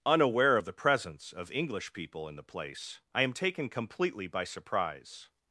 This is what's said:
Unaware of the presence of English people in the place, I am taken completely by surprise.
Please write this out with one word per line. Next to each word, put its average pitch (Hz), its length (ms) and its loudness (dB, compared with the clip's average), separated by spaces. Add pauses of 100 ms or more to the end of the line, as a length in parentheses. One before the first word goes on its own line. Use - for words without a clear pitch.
Unaware 135 540 6
of 101 100 4
the - 80 -10
presence 117 600 0
of 87 180 -10
English 123 420 -4
people 78 360 -8
in 76 80 -10
the 76 60 -12
place, - 580 -10 (120)
I 127 100 2
am 127 100 2
taken 170 400 -4
completely 117 560 -4
by 90 180 -2
surprise. 82 840 -6 (220)